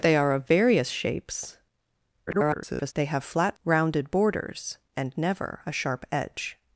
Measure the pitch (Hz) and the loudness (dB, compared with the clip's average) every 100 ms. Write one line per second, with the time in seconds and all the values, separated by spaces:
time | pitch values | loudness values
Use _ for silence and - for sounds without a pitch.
0 | 170 156 143 135 135 170 240 185 123 - | 6 4 4 0 4 4 6 4 2 -2
1 | - - - - - - _ _ _ _ | -4 -4 -8 -12 -12 -18 _ _ _ _
2 | _ _ - 196 151 151 - - 139 - | _ _ -4 0 0 0 -4 -6 -4 -4
3 | 147 143 - 165 190 - 175 160 160 156 | -2 -2 -2 0 0 -2 2 2 4 0
4 | 143 185 214 - - - - - _ - | 0 2 2 0 -8 -10 -12 -14 _ -6
5 | 135 151 165 190 - - - 143 139 123 | -6 -2 -2 -2 -6 -8 -8 -4 -4 -6
6 | - 147 - - - - _ | -4 -4 -4 -8 -12 -12 _